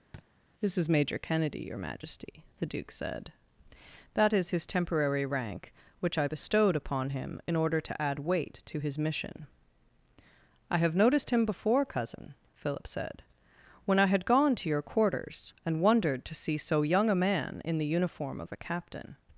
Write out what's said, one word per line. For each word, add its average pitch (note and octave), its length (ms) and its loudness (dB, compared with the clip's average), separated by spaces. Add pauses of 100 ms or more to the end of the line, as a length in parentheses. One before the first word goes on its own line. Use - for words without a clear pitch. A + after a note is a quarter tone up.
(600)
"This G3 180 0
is E3 120 0
Major D3 300 2
Kennedy, D#3+ 400 -2
Your - 180 -8
Majesty," - 640 -8 (140)
the - 80 -2
duke - 240 -8
said. - 420 -8 (840)
"That G#3+ 180 4
is F#3 160 0
his E3+ 160 0
temporary D3 580 0
rank, B2+ 480 -6 (280)
which E3+ 180 -2
I D3 80 2
bestowed F3+ 540 2
upon C3+ 320 -2
him C3+ 360 -6
in E3+ 120 0
order D#3+ 240 2
to - 200 -6
add C#3+ 180 -2
weight D#3+ 480 -2
to D3 120 -4
his C#3+ 180 -4
mission." D#3 500 -4 (1200)
"I F3 60 2
have D#3+ 180 2
noticed B3+ 360 4
him A#3 140 4
before, A3+ 400 0
cousin," - 500 -8 (220)
Philip - 300 -6
said, - 340 -6 (640)
"when G3 160 4
I G3 60 8
had F#3 200 2
gone C4+ 300 6
to - 140 -4
your D3 120 2
quarters, - 720 0 (120)
and D#3+ 160 0
wondered F3 420 4
to - 120 -8
see D3+ 220 0
so D3+ 260 2
young F#3 260 4
a G3+ 60 4
man F3+ 480 0
in D#3+ 160 0
the D3+ 100 0
uniform D#3+ 500 -2
of - 120 -8
a B2 60 -10
captain. - 580 -8 (220)